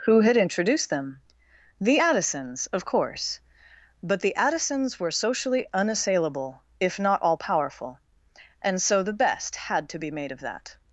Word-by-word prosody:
Who 225 0 +7
had 230 +2 +6
introduced 210 - +2
them? 135 -1 -5 0.6
The 250 +9 +5
Addisons, 145 - +1
of - - -4
course. - - -2 0.6
But 195 +1 -1
the 200 - +1
Addisons 280 -4 +1
were 170 -2 -3
socially 255 - 0
unassailable, 180 -10 -1 0.2
if 185 +1 -1
not 200 0 +2
all 165 -1 +3
powerful, 145 -4 -3 0.6
and 190 -2 0
so 195 0 +4
the 210 - -3
best 210 - 0
had 150 - -3
to 165 - -9
be 155 -1 -6
made 145 -2 -7
of 130 - -11
that. - - -11
190 Hz, 155 wpm, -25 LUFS, 150-220 Hz, 0.6 s, Who